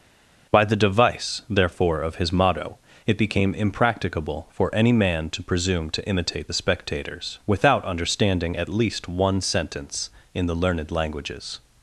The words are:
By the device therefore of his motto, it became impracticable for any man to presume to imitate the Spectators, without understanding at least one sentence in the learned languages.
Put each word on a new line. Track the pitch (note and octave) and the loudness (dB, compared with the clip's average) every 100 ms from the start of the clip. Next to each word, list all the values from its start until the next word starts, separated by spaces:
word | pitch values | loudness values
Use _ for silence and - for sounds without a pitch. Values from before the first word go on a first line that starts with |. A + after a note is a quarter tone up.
| _ _ _ _ _ | _ _ _ _ _
By | G#2+ | 4
the | G#2+ G#2+ | 4 4
device | G2+ G2 A#2+ - - - - | 4 6 4 2 -8 -10 0
therefore | G2 F2+ - F2+ D#2 | 2 2 2 0 2
of | D#2+ | -4
his | - E2+ | -4 0
motto, | F2 F#2 D#2 D#2+ - _ - | 2 2 2 -8 -14 _ -8
it | - G#2+ | -4 0
became | G#2+ G#2+ G2 | 0 2 0
impracticable | F2 G#2+ - A#2+ A2+ F2+ E2+ D2+ D2+ - | 0 -2 2 0 2 -4 -4 -6 -8 -10
for | - F#2 | -2 0
any | G#2+ A#2 | 2 4
man | A#2 G2 D#2+ D#2 | 4 2 0 -4
to | - | -8
presume | F2 F2+ F2+ F2+ D#2 | -4 -2 0 -2 -2
to | - - | -6 -2
imitate | F#2+ F2 E2 D2+ | -2 -2 -8 -6
the | - | -4
Spectators, | - F2+ - C#2+ C#2+ D2+ - - - | -2 -2 -4 -8 -8 -12 -14 -10 -2
without | G2+ C#3+ A#2 F#2+ | 4 4 2 0
understanding | E2+ E2+ - G#2+ F2+ E2+ E2+ | -4 -4 0 2 2 0 -4
at | E2+ | -4
least | G2+ A2 - - | 0 -2 -2 -8
one | F2 F#2+ F#2+ | 0 0 0
sentence | - F#2+ D#2 - C#2+ - - - _ | 0 -2 -4 -8 -10 -10 -10 -14 _
in | F#2 F2 | -4 -2
the | E2 | 0
learned | F2+ E2+ D2+ | 0 0 -2
languages. | E2 D#2+ D2 - - - - _ _ | -2 -2 -4 -10 -12 -14 -16 _ _